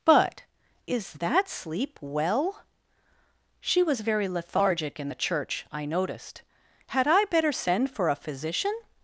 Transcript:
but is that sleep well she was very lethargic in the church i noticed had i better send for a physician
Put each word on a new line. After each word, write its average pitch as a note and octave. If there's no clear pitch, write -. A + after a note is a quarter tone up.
but B3+
is A3+
that A#3+
sleep F3+
well F3
she -
was C#4+
very G#3
lethargic E3+
in C#3+
the C3+
church -
i D3+
noticed D#3+
had C4
i F#4+
better D#4+
send A3+
for F3
a C#3+
physician D#3